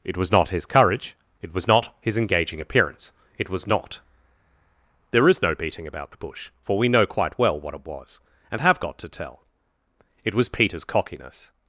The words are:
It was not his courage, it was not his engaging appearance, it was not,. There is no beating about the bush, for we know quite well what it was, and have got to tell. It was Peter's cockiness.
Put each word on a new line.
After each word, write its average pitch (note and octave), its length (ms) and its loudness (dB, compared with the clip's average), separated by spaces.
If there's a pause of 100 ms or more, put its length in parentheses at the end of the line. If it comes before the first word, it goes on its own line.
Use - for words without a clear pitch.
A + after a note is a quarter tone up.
It F2 140 -6
was F2+ 140 0
not F#2 180 4
his E2+ 160 -4
courage, G#2 500 2 (260)
it E2 120 -14
was F2+ 140 -2
not A2+ 340 4
his G#2+ 160 -2
engaging F2 440 0
appearance, D#2+ 500 0 (260)
it - 120 -6
was F#2 180 -6
not,. - 340 -2 (1080)
There B2 180 6
is F#3 140 4
no E2 120 0
beating D#2+ 340 -8
about D2 240 -12
the - 140 -12
bush, - 260 -14 (120)
for G2+ 140 0
we A#2+ 100 2
know A#2 180 6
quite - 320 -2
well F#2 220 2
what D2 140 -10
it - 120 -16
was, - 360 -12 (280)
and A2+ 120 -6
have F3 180 4
got D2+ 200 -8
to E2 100 -12
tell. C2+ 340 -12 (800)
It G#2 100 -2
was A#2+ 140 2
Peter's F#2 380 0
cockiness. - 640 -6 (160)